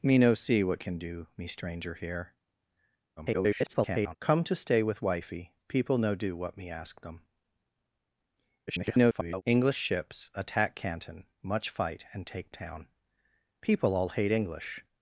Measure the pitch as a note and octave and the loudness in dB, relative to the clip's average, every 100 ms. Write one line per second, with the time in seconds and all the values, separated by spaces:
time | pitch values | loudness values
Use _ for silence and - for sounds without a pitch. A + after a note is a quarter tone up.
0 | C#3 C3 A#2+ A2 - A2 F#2 F2+ F#2+ F2 | 6 8 8 6 4 4 4 0 -2 -6
1 | E2+ E2+ E2 - F2 - F2+ E2+ E2+ E2 | -6 -8 -12 -10 -8 -6 -6 -6 -8 -8
2 | E2+ F2 F2 _ _ _ _ _ _ _ | -6 -6 -8 _ _ _ _ _ _ _
3 | _ - D#2 F#2+ G2 - - - G#2+ G2 | _ -8 0 4 4 4 0 2 2 0
4 | G2 D#2+ - D#3+ E3+ - - A#2 G#2+ G#2 | -2 -2 2 2 2 -2 2 4 4 0
5 | F#2+ F2 - F2 F2 _ _ C3 - B2+ | 0 0 -4 -10 -10 _ _ -2 0 2
6 | A2 F#2+ G2+ F2 F2 - F2+ E2 D#2+ - | 2 0 -4 -4 -8 -8 -12 -10 -10 -12
7 | E2+ E2 _ _ _ _ _ _ _ _ | -14 -16 _ _ _ _ _ _ _ _
8 | _ _ _ _ _ _ - - F2+ B2+ | _ _ _ _ _ _ -8 -4 0 4
9 | A#2+ - F2 F#2 A2+ A#2+ C3 C#3 - F2+ | 4 2 -4 -4 2 4 4 0 -2 -2
10 | - - - - - A2 G#2+ - F#2+ E2 | -4 -12 -10 -8 -4 0 0 -2 -8 -6
11 | - E2 - _ F#2 G#2+ - - E2+ D#2+ | -10 -14 -18 _ -4 -4 -4 -4 -6 -6
12 | - G2+ F#2 F#2+ - - E2+ D#2+ D#2 _ | -12 -12 -10 -10 -12 -14 -12 -12 -16 _
13 | _ _ _ _ _ _ - G#3 G#2+ F#2 | _ _ _ _ _ _ 0 2 4 2
14 | F#2 - G2+ A2 G2 D#2 - - _ _ | 0 0 2 2 0 -6 -10 -14 _ _